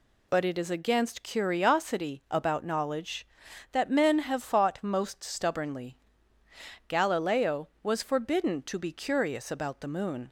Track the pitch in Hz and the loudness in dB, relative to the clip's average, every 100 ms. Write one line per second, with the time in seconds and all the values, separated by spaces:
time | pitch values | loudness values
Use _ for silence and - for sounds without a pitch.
0 | _ _ _ 180 180 175 170 170 170 240 | _ _ _ 0 0 -2 -4 -2 2 2
1 | 233 - - 226 190 175 196 311 - 214 | 2 -4 -6 -2 0 4 4 4 0 -4
2 | 156 135 _ 160 165 151 175 156 147 151 | -4 -8 _ 0 0 -2 -2 -2 -2 -4
3 | 180 - - _ - - - 262 - 277 | -6 -12 -12 _ -20 -20 -4 -2 2 4
4 | 311 302 269 262 - 220 196 - 202 190 | 6 4 2 -4 2 4 4 2 -2 0
5 | 202 - - - 170 160 147 135 123 127 | -2 -8 -10 -2 -2 -2 -6 -6 -10 -16
6 | _ _ _ _ _ - - - _ 165 | _ _ _ _ _ -20 -18 -20 _ 2
7 | 196 170 165 240 202 147 156 _ 208 220 | 4 2 2 2 2 0 -6 _ -2 -2
8 | - 269 226 339 339 175 - 190 170 - | 0 -2 2 0 0 -2 -4 -6 -6 -6
9 | - 285 185 123 - 143 143 - 143 160 | 0 0 0 -2 -6 -4 -4 -4 -6 -2
10 | 196 127 123 | -2 -4 -6